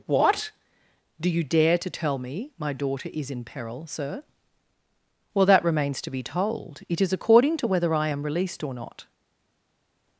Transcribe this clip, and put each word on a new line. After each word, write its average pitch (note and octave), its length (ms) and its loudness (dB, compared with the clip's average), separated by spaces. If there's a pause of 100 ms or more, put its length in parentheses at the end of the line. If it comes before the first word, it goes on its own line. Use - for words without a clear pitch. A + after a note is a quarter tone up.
"What! F3 440 2 (680)
do D#3+ 100 0
you E3 140 0
dare D#3+ 340 4
to E3+ 120 -6
tell D3 280 -2
me C#3 400 -8
my D3+ 160 -4
daughter C3+ 400 -4
is C#3 160 -6
in B2 140 -6
peril, B2 420 -10
sir?" D#3 380 -8 (1120)
"Well, G3 100 6
that F#3+ 180 6
remains D3+ 380 0
to - 100 -10
be C3 120 -4
told. F3+ 560 -6 (100)
It E3+ 120 -2
is F#3 120 2
according B3 440 6
to B3 100 -2
whether F3 260 2
I D#3 160 0
am C#3+ 160 -2
released E3 400 -4
or C#3 100 -4
not. - 340 -12 (1120)